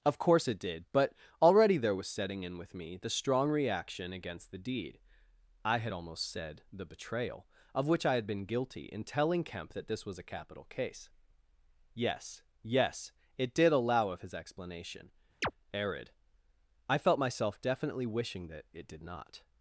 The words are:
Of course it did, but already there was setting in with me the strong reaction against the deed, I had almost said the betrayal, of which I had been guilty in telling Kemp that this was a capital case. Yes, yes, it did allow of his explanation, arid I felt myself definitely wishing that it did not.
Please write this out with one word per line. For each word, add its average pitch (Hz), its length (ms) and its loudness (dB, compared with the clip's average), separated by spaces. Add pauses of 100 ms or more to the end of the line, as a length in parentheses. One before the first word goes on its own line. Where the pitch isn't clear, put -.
Of 147 140 4
course 170 300 6
it 110 120 -2
did, 87 320 -6
but 139 220 4 (280)
already 196 360 8
there 110 180 4
was 95 120 -4
setting 98 360 -4
in 87 140 -6
with - 160 -10
me 87 240 -8
the 113 120 -8
strong 135 400 2
reaction 98 640 -2
against 87 380 -10
the 98 60 -12
deed, 95 420 -6 (640)
I 113 140 2
had 113 160 -2
almost 85 400 -8
said 78 300 -8 (100)
the 92 140 -10
betrayal, - 600 -6 (280)
of 139 120 0
which 165 200 2
I 139 80 4
had 117 120 0
been 101 200 -4
guilty 113 400 -4
in 104 180 -8
telling 160 400 0
Kemp 85 300 -10
that - 160 -10
this 107 180 -4
was 92 140 -8
a - 40 -14
capital 82 420 -12
case. - 440 -8 (840)
Yes, - 480 -4 (180)
yes, 113 500 0 (280)
it 127 160 -2
did 160 160 8
allow 120 400 4
of 87 100 -8
his 92 140 -12
explanation, 87 760 -12 (600)
arid 98 380 -4 (800)
I 139 80 4
felt 151 220 4
myself 127 420 0
definitely 127 460 -2
wishing 107 400 -4
that 78 260 -12
it 82 140 -14
did 78 160 -14
not. - 400 -14 (180)